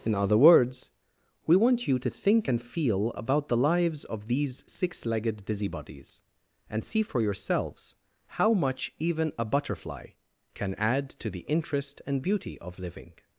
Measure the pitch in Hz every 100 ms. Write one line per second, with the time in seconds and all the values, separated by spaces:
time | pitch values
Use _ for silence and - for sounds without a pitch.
0 | 110 104 98 107 147 160 123 131 - _
1 | _ _ _ _ - 185 240 240 - 127
2 | 123 - 196 226 214 120 - - 143 95
3 | 110 - 117 147 147 120 143 175 175 151
4 | - 107 107 131 143 123 - - 175 -
5 | 117 113 113 107 101 104 101 82 73 71
6 | - - _ _ _ _ _ 110 - 214
7 | 214 127 107 98 - 170 80 - - -
8 | _ _ _ - 202 208 139 127 - _
9 | 165 156 160 - 113 143 - - - 71
10 | - _ _ _ _ - 98 95 107 131
11 | 139 - 110 90 - 160 151 139 139 -
12 | - 139 151 202 92 76 90 90 92 -
13 | 73 - _